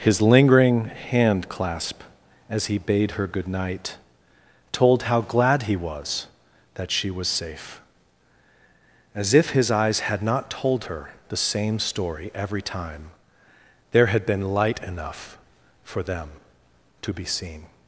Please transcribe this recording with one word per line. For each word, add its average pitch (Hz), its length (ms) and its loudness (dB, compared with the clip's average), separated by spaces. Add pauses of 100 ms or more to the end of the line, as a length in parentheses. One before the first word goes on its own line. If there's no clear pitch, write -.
His 107 180 4
lingering 127 640 8 (260)
hand 110 360 2
clasp - 540 -6 (480)
as 107 160 -2
he 104 140 -2
bade 104 320 0
her 98 160 -4
good 90 200 -6
night 92 500 -6 (720)
told 127 320 4
how 120 180 0
glad 123 420 2
he 104 120 0
was 80 500 -8 (480)
that 92 160 -10
she - 220 -4
was 90 160 -6
safe; - 540 -8 (1300)
as 104 220 0
if 165 160 6
his 123 180 2
eyes 110 300 2
had 101 240 -4
not 117 260 -2
told 131 360 -2
her 76 260 -12 (180)
the - 80 -8
same 107 440 -2
story 87 540 -6
every 101 280 -6
time 80 480 -10 (840)
there 120 140 6
had 107 200 0
been 98 280 -2
light 107 320 0
enough 87 520 -12 (460)
for - 180 -6
them 85 280 -6 (720)
to 101 120 -6
be 90 120 -8
seen! 80 380 -10 (240)